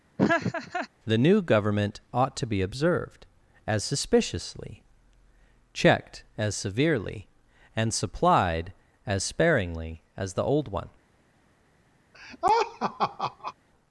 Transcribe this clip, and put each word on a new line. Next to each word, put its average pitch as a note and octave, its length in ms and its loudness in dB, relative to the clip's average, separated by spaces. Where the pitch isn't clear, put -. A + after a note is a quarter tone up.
The A2 140 2
new F3+ 240 6
government G#2 580 0
ought B2+ 240 0
to C3 100 -6
be G2+ 160 0
observed C3 640 -2
as G#2+ 160 -2
suspiciously, - 1000 -4
checked - 500 2
as G#2+ 160 0
severely, G2+ 720 -2
and A2 180 0
supplied G2 800 2
as G2 200 -2
sparingly F2 800 -2
as G2 180 -8
the G#2 100 -2
old C#3 240 0
one. E2+ 220 -8